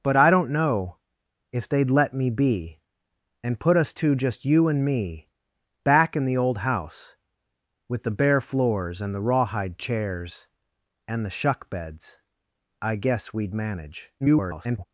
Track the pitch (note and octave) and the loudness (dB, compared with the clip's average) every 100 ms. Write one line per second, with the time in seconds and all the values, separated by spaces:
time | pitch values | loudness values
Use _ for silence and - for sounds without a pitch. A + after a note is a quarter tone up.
0 | C#3 C3+ D3+ F#3 C3 D3 D#3+ A2 F#2 - | 2 6 6 6 4 0 2 0 -2 -10
1 | _ _ _ _ _ B2 - C#3+ C3 C#3 | _ _ _ _ _ -8 0 0 4 4
2 | C#3 C3+ B2+ A2+ C#3 G2+ E2 - _ _ | 2 0 -2 2 2 0 -4 -16 _ _
3 | _ _ _ _ A#2+ A#2 E3 F3 D3+ - | _ _ _ _ -6 0 2 2 2 0
4 | D#3 C3+ C3 - C3+ D#3 E3 C#3+ C#3 C3 | 0 2 0 -2 0 2 2 2 0 0
5 | F#2+ D#2+ _ _ _ _ _ _ C3+ D3 | -4 -8 _ _ _ _ _ _ 4 4
6 | D#3+ D#3 C3 B2+ B2+ A2 A#2+ A2+ D2 - | 4 0 0 0 0 0 -2 -2 -4 -14
7 | - _ _ _ _ _ _ _ _ A#2+ | -20 _ _ _ _ _ _ _ _ -6
8 | A#2 G2+ C#3+ C#3 - C3+ B2 G#2 F2 F2 | -4 0 2 2 0 0 2 0 -2 -4
9 | G2+ G2 A2 B2+ A2+ A2 G2 F2 - A2+ | -4 -2 0 0 0 -2 -6 -6 -4 -4
10 | G#2 F2+ F2 - _ _ _ _ _ _ | -4 -6 -8 -14 _ _ _ _ _ _
11 | - A2+ G#2 - D3 C3 - F2+ D#2+ D#2+ | -8 -6 -6 -2 -2 -4 -8 -10 -10 -12
12 | - - _ _ _ _ _ _ A2 A2 | -18 -20 _ _ _ _ _ _ -6 -2
13 | B2+ A#2 - A2 G#2 G#2+ G#2+ F#2 D2+ D#2 | -2 -2 -4 -6 -4 -4 -6 -8 -10 -16
14 | - _ C#3 D3+ F#2 E2 A#2 A2+ - | -20 _ 2 2 0 -6 -6 -6 -6